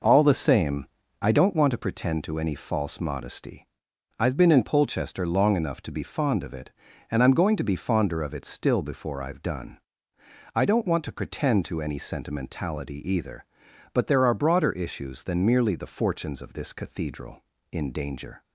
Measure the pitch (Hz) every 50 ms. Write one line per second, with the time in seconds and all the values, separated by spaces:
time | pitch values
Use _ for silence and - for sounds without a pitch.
0 | - 110 123 143 147 147 131 - - - 135 107 82 73 71 71 67 _ _ _
1 | _ _ _ _ - 107 107 127 170 196 - 160 151 139 123 - - 95 87 -
2 | - 90 80 80 76 - 78 80 80 80 73 - - - 87 76 73 71 - -
3 | 85 78 71 65 64 62 - - - 95 90 85 _ _ _ _ _ _ _ _
4 | _ _ _ - 110 127 131 151 180 170 156 131 - - - 147 147 120 - 95
5 | 73 - - - 90 85 85 95 101 107 101 87 80 73 67 - - - 73 80
6 | - - - - 151 143 127 92 69 62 64 65 65 - _ _ _ - - -
7 | _ _ 113 113 123 131 131 147 180 208 220 170 127 101 95 87 - - 117 110
8 | 104 92 82 80 78 71 71 71 - - - - - 143 127 101 78 71 69 -
9 | - 80 71 69 67 67 71 69 - 90 76 67 58 55 55 _ _ _ _ _
10 | _ _ _ _ _ - - - - - _ 113 127 165 214 233 220 180 165 165
11 | - 110 - - 101 - - - - 135 117 101 87 - 90 80 76 76 73 69
12 | - - - 73 67 - 73 71 67 67 - - 98 87 78 73 71 69 71 71
13 | - 90 95 87 67 65 58 58 - _ _ _ _ - - - - _ _ 131
14 | 113 - 143 131 131 123 117 101 143 156 170 180 165 113 - 90 90 82 - -
15 | 69 67 65 - - - 87 87 92 110 123 127 123 110 90 71 76 - - -
16 | 120 98 87 - - 80 73 65 67 - - 73 73 - - - - - _ -
17 | 82 73 67 - 64 55 52 - _ _ _ _ _ _ - 85 76 67 64 76
18 | 71 71 69 65 - 58 55 - _ _